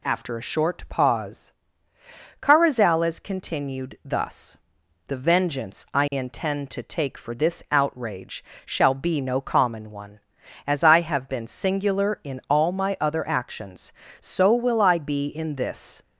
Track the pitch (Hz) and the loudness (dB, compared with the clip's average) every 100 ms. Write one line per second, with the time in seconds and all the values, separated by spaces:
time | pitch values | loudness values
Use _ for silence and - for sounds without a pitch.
0 | 143 117 - 117 - 156 160 175 - - | -2 -4 -4 -6 -2 0 0 -2 -8 2
1 | 143 117 101 110 - _ _ _ _ _ | 2 2 -2 -8 -10 _ _ _ _ _
2 | - - - _ - 302 339 240 190 165 | -20 -20 -20 _ 4 6 6 6 4 4
3 | 165 165 - 190 - 151 143 131 131 - | 2 -2 -6 -6 -4 -4 -4 -6 -8 -12
4 | 139 120 64 - - - _ _ _ _ | -4 -2 -2 -4 -8 -10 _ _ _ _
5 | - 131 139 180 180 139 101 - - 139 | -8 -2 2 2 2 -4 -6 -8 -4 -2
6 | 147 139 127 - 156 147 139 - - - | 0 -2 -6 -4 -4 -4 -4 -8 -6 -4
7 | 143 - - 120 160 - - 147 139 127 | -4 -4 -10 0 0 0 0 0 0 -4
8 | 117 98 104 - - - - - 151 135 | -8 -8 -10 -12 -12 -20 -8 2 4 4
9 | 170 156 131 127 - 151 123 113 107 104 | 0 0 0 -2 2 2 2 -2 -12 -14
10 | 101 104 _ _ - - - 147 160 165 | -14 -18 _ _ -20 -12 -4 4 6 6
11 | 160 147 131 127 113 - 190 196 202 190 | 4 -4 -2 -6 -2 0 0 0 0 0
12 | 196 214 143 131 _ 147 165 190 190 196 | -2 -2 -6 -10 _ 2 2 0 -4 0
13 | 151 160 - 131 - - 101 90 - _ | 0 0 -2 -2 -4 -10 -10 -8 -10 _
14 | - - - - 190 240 240 226 196 175 | -20 -10 -6 2 4 4 2 4 4 2
15 | 143 143 143 151 160 139 107 - - - | 0 -2 -2 -4 -4 -2 -4 -2 -6 -6
16 | _ | _